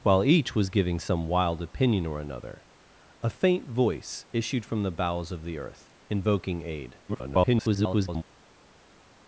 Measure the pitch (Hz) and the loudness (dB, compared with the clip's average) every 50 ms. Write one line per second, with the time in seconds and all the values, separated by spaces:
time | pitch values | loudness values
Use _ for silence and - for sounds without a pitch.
0 | - 104 95 95 104 131 175 175 123 - - 110 101 95 - 104 90 87 87 85 | 6 6 4 6 6 6 4 4 2 0 0 0 0 2 2 2 2 2 0 -2
1 | - - 95 85 82 80 87 90 92 85 85 80 87 78 - - 131 123 110 95 | -2 -2 -2 -2 0 0 0 2 2 0 -2 -4 -8 -10 -2 0 2 2 2 2
2 | 82 80 76 73 76 73 67 60 - 55 - - - _ _ _ _ _ - - | 0 -2 -6 -6 -8 -8 -10 -10 -12 -12 -14 -16 -20 _ _ _ _ _ -20 -20
3 | - - - _ - 117 - - - 185 180 175 - - 117 123 127 107 80 65 | -20 -20 -12 _ -4 -4 -2 2 2 2 2 2 -2 -4 0 2 2 2 2 -2
4 | - - - - - _ - 117 113 - - 123 110 - 117 110 101 95 85 92 | -8 -12 -14 -14 -14 _ -4 -4 -2 -2 -4 -4 -4 -2 -2 -2 -2 -2 -2 -2
5 | 92 87 87 87 87 82 95 80 78 87 82 73 67 52 52 - - - _ _ | -2 -2 -2 -4 -4 -6 -8 -8 -6 -8 -8 -8 -8 -10 -14 -18 -20 -20 _ _
6 | _ _ 107 101 90 107 104 95 - 98 87 85 80 82 78 76 67 60 - - | _ _ -4 0 2 2 2 2 0 -2 -4 -4 -4 -6 -6 -8 -8 -12 -16 -20
7 | - - 107 - 62 67 71 92 90 - 123 113 - 117 104 98 104 95 95 107 | -8 -8 -8 -8 -6 0 2 4 4 6 4 2 2 2 2 2 2 2 2 0
8 | 98 92 85 80 82 _ _ _ _ _ _ _ _ _ _ - _ _ - - | 0 0 -4 -6 -8 _ _ _ _ _ _ _ _ _ _ -20 _ _ -20 -20
9 | _ _ _ _ _ | _ _ _ _ _